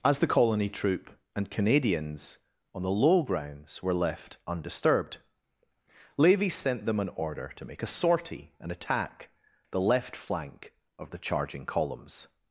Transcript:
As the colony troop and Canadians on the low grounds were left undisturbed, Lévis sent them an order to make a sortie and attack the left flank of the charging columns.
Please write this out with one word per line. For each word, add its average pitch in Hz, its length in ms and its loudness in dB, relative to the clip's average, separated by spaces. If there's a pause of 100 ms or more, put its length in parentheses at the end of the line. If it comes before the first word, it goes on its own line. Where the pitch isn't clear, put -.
As 139 160 6
the 156 100 4
colony 110 440 2
troop - 480 -2 (180)
and 98 140 -2
Canadians 101 880 0 (380)
on 92 80 -6
the 92 80 0
low 147 320 4
grounds 76 580 -6
were 92 140 0
left 85 420 -4 (100)
undisturbed, 87 720 -2 (1040)
Lévis 185 320 4
sent 123 340 2
them 110 140 0
an 98 100 -2
order 71 460 -6
to - 100 -12
make - 160 -12
a 107 60 -2
sortie - 720 2
and 85 120 -8
attack - 600 -6 (400)
the 95 100 0
left 120 340 2
flank - 600 -8 (240)
of 76 100 -14
the - 80 -12
charging 73 480 -4
columns. 69 600 -4 (240)